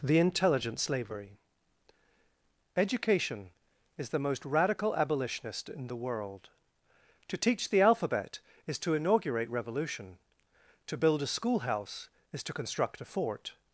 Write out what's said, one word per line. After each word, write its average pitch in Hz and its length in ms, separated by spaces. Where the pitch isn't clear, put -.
The 143 140
intelligent 160 600
slavery. 104 580
Education 180 760
is 135 100
the - 80
most 139 260
radical 180 520
abolitionist 135 760
in 131 180
the 120 80
world. 110 540
To 185 100
teach - 320
the 190 120
alphabet 185 580
is 151 140
to 165 160
inaugurate 151 560
revolution. 117 680
To 156 100
build 151 260
a 139 40
schoolhouse 123 840
is 143 120
to - 100
construct - 480
a 123 40
fort. 120 460